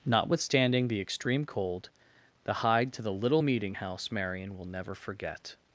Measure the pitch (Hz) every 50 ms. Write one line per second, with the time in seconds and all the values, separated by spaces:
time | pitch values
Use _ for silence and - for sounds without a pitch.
0 | _ - 113 110 - - 170 160 - - - 135 131 123 127 127 123 120 117 101
1 | 95 - - - - 123 127 143 151 - - 107 95 92 90 92 - - _ _
2 | _ _ _ - _ _ _ _ _ - 104 - - 113 113 117 123 131 - -
3 | 110 107 98 95 110 123 147 160 156 139 127 113 101 98 92 - 101 92 92 92
4 | - - 113 104 95 92 92 92 95 101 98 92 90 92 90 92 92 95 95 -
5 | - - 98 - 92 80 78 - - - - _ _ _